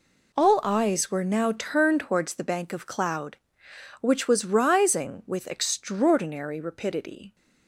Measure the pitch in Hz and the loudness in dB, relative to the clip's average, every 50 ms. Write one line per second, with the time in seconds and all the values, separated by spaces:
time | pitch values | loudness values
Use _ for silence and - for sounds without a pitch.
0 | _ _ _ _ _ _ _ 277 311 381 427 - - 202 202 214 226 214 190 175 | _ _ _ _ _ _ _ 4 6 6 6 4 2 0 0 2 2 2 0 0
1 | - - 190 190 185 185 208 220 226 226 220 220 - - - 294 311 311 311 294 | -2 -2 -2 -2 0 0 0 2 2 0 -2 -4 -8 -2 2 4 4 4 4 2
2 | - - 185 175 170 - - - 175 - 180 180 175 170 - 170 - - - - | 0 0 0 0 0 -2 -8 -6 -4 -4 -4 -4 -4 -8 -10 -10 -10 -10 -4 -2
3 | 190 170 160 156 147 147 - _ _ _ _ _ _ - - - - - - - | -2 -2 -2 -4 -6 -10 -14 _ _ _ _ _ _ -20 -20 -20 -20 -20 -12 -2
4 | - 233 269 269 - - 240 226 - 180 196 220 247 285 349 392 403 370 - 165 | 2 2 2 2 4 2 2 2 2 0 2 2 4 4 4 4 4 2 0 -2
5 | 135 104 - - _ - 185 185 - - - - - - - - - - 196 190 | -4 -6 -10 -14 _ -6 -6 -6 -6 -8 -8 -6 -4 -4 -4 -6 -6 -8 -2 2
6 | 247 330 330 254 185 156 151 143 143 151 151 156 156 165 - - - 196 170 156 | 4 4 4 2 0 -6 -8 -8 -8 -8 -8 -8 -8 -10 -10 -6 -6 -4 -4 -4
7 | - - - - - 196 _ _ _ _ _ _ _ | -8 -8 -16 -16 -20 -20 _ _ _ _ _ _ _